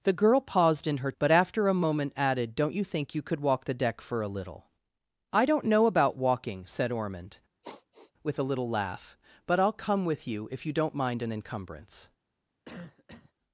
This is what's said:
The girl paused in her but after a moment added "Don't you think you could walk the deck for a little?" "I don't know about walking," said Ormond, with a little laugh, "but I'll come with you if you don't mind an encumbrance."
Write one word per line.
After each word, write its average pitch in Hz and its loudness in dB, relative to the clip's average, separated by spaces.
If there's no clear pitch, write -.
The 190 2
girl 220 4
paused 165 2
in 147 0
her 135 -4
but 147 2
after 185 4
a 185 2
moment 151 0
added 127 0
"Don't 151 0
you 196 -2
think 151 -4
you 151 -2
could 160 -4
walk 139 0
the 135 -4
deck 123 -2
for 120 -4
a 107 -2
little?" 95 -8
"I 220 4
don't 302 2
know 214 4
about 156 2
walking," 120 -2
said 123 -4
Ormond, 98 -6
with 151 -4
a 135 -2
little 127 -2
laugh, 104 -4
"but 180 2
I'll 202 4
come 196 -2
with 160 -2
you 110 -4
if 131 -12
you 156 -4
don't 156 0
mind 123 -2
an 113 -4
encumbrance." 95 -10